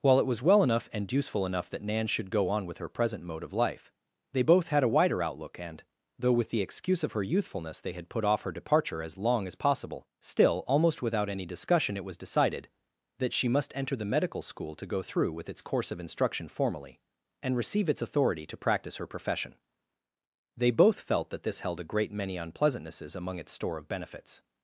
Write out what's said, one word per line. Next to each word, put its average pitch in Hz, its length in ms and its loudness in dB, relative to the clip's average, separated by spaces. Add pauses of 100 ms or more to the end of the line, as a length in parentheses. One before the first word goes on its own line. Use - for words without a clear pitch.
While 131 160 6
it 127 80 4
was 120 160 -2
well 190 220 6
enough 117 280 2
and 104 200 -4
useful 120 340 0
enough 90 240 -2
that - 140 -8
Nan 110 240 -2
should 98 240 -4
go 101 180 2
on 101 160 0
with 87 140 -8
her 85 100 -6
present 110 340 -2
mode 82 200 -6
of 78 100 -10
life, 104 380 -2 (420)
they 131 80 2
both 165 300 6
had 147 120 4
a 127 60 4
wider 131 340 4
outlook, 78 380 -6
and 82 240 -10 (340)
though 123 140 4
with 120 200 2
the 110 100 0
excuse - 420 0
of 131 80 -2
her 104 120 0
youthfulness 98 580 -2
they 92 100 -4
had 87 160 -8
put 110 160 -2
off 104 200 4
her 95 80 -4
departure 85 520 0
as 82 140 -8
long 107 280 0
as 90 100 -8
possible, 87 520 -2 (140)
still 92 440 2
almost 156 360 2
without 107 260 0
any 98 180 -4
discussion 98 520 0
it 92 80 -6
was 90 120 -8
decided 92 520 0 (480)
that 127 160 0
she 123 160 0
must 135 260 0
enter 135 200 -2
the 107 100 -4
medical 123 360 0
school 78 320 -6
to 98 120 -10
go 95 160 -2
through 104 320 0
with 82 160 -8
its - 120 -8
course - 300 -2
of 87 80 -6
instruction 87 480 -2
formally, 78 540 -4 (400)
and 131 160 0
receive 170 320 0
its - 120 0
authority 104 440 0
to - 120 -12
practice 101 380 0
her 87 120 -6
profession. - 480 -6 (1000)
They 123 160 4
both 180 300 6
felt 87 280 -2
that 85 140 -8
this 107 160 -2
held 87 200 -4
a 82 100 -8
great 107 220 0
many 98 260 -4
unpleasantnesses 85 800 -2
among 90 220 -6
its - 140 -8
store 85 260 -4
of 76 120 -12
benefits. - 520 -8 (220)